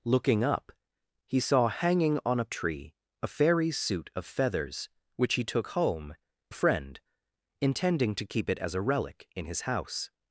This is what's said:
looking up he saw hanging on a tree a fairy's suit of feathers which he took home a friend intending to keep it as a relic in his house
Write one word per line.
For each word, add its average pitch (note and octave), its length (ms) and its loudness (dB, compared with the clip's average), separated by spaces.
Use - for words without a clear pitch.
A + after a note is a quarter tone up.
looking A#2+ 400 4
up - 280 -2
he C3 120 0
saw B2+ 280 4
hanging E3 580 2
on B2 140 2
a A#2 120 -4
tree D2+ 460 -6
a - 40 -4
fairy's D#3+ 480 2
suit - 380 -4
of F#2 100 -6
feathers F2 640 -2
which B2 180 0
he B2 100 -2
took A2+ 240 -2
home E2 460 -2
a - 100 -18
friend D#2 420 0
intending C3+ 560 2
to G#2 100 -8
keep G2 240 -2
it F#2 80 0
as F2 160 -6
a F#2+ 80 -2
relic A2 540 -4
in E2+ 100 -6
his E2+ 160 -6
house - 480 -6